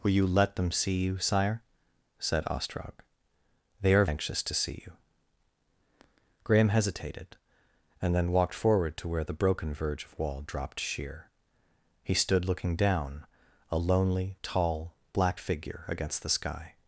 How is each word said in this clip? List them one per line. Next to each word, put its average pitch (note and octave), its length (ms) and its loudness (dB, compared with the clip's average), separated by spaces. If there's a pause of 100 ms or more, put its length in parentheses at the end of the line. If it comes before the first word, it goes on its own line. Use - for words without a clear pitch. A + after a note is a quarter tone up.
"Will G#2 80 4
you F#2+ 140 4
let F#2+ 300 4
them F2+ 160 0
see - 260 -2
you, F#2 220 -2
Sire?" G2+ 420 0 (560)
said - 300 -2
Ostrog. - 560 -8 (800)
"They G2 120 4
are G2+ 120 6
anxious - 380 -4
to - 100 -8
see - 320 -6
you." - 80 -16 (1500)
Graham A2 260 6
hesitated, - 680 -2 (640)
and F2+ 120 2
then F2 200 2
walked F2+ 220 2
forward F#2+ 420 2
to - 100 -10
where E2 160 -2
the D#2 100 -6
broken F2+ 400 0
verge D2+ 320 -4
of - 140 -20
wall C#2+ 220 -4
dropped C#2+ 380 -8
sheer. C#2+ 500 -8 (720)
He F#2+ 120 0
stood F#2 300 2
looking F2+ 300 -2
down, D#2+ 500 0 (440)
a E2 80 0
lonely, F#2 680 2
tall, E2 520 -2 (180)
black F2+ 260 0
figure - 520 -6
against D#2+ 340 -6
the - 60 -6
sky. D2+ 460 -6 (120)